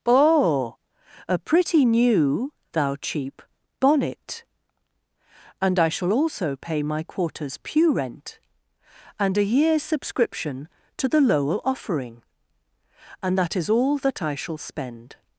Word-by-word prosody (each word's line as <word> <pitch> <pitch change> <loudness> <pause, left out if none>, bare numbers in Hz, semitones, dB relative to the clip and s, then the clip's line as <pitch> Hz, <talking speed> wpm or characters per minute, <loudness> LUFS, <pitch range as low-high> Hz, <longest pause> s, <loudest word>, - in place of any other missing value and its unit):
"Oh, 240 - +4 0.5
a 180 +1 +1
pretty 320 - +3
new, 230 - +3 0.2
thou 140 -3 0
cheap, 140 -2 -6 0.4
bonnet; 295 - +1 1.2
and 190 -1 +2
I 165 -1 +4
shall 180 +4 -1
also 220 - -1
pay 155 +2 -4
my 155 +1 -3
quarter's 160 -6 -5
pew 315 +1 +2
rent, 130 - -6 0.8
and 200 -1 0
a 205 - +4
year's 300 +8 +3
subscription 175 - -3 0.3
to 265 - 0
the 305 +3 +3
'Lowell 155 - +2
Offering;' 140 - -4 1.0
and 185 0 -1
that 180 0 0
is 180 +1 -2
all 260 +6 +3
that 270 -7 -2
I 150 -2 -2
shall 160 +2 -6
spend. 125 -6 -10
185 Hz, 125 wpm, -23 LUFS, -, 1.2 s, Oh